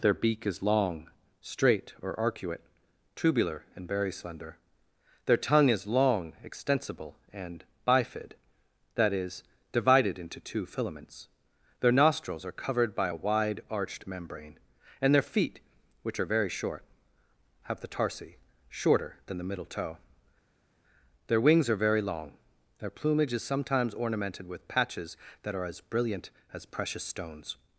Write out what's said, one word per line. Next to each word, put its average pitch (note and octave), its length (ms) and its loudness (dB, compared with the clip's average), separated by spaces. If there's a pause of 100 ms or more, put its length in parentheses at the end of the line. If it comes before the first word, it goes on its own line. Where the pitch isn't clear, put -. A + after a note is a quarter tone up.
Their G#2 140 4
beak A2+ 320 0
is F#2 160 -4
long, F#2+ 480 0 (300)
straight - 600 2
or F#2+ 140 -4
arcuate, G#2+ 500 -2 (500)
tubular G#2 500 2 (100)
and F2+ 120 -10
very G2+ 240 0
slender; D#2+ 460 -12 (680)
their A#2+ 100 6
tongue D3 320 6
is G#2 160 2
long, G#2+ 480 2 (100)
extensible - 760 -6 (140)
and F2 320 -10 (240)
bifid, - 440 0 (640)
that G#2+ 180 4
is, F#2 300 -4 (280)
divided A#2 460 4
into F2 220 -10
two G#2+ 260 -4
filaments; F2 600 -8 (540)
their B2 100 6
nostrils B2+ 540 2
are F2+ 60 -8
covered A#2 440 -2
by F#2+ 140 0
a F2+ 80 -4
wide G#2+ 440 0 (100)
arched G2 380 -6
membrane, D#2+ 500 -10 (440)
and C3+ 120 6
their C#3+ 80 6
feet, - 380 -2 (420)
which A2+ 160 -4
are F#2 140 -2
very A2 160 2
short, F2 380 -6 (800)
have - 180 -6
the A2+ 60 -10
tarsi F2+ 500 -4 (320)
shorter G#2 560 2
than F#2+ 100 -6
the F2+ 140 -4
middle F#2 160 -6
toe; E2 320 -6 (1300)
their A2+ 140 4
wings C#3+ 300 6
are G#2+ 160 2
very G#2+ 160 2
long; E2 320 -6 (460)
their G#2 100 -6
plumage D3+ 420 0
is A#2 80 -2
sometimes C3 540 0
ornamented G#2 520 -4
with F2 220 -10
patches G2+ 480 -2 (240)
that G2+ 140 -4
are F#2 100 -2
as E2+ 160 -8
brilliant A2+ 480 -2 (240)
as - 140 -10
precious - 360 -6
stones. D#2 540 -10 (220)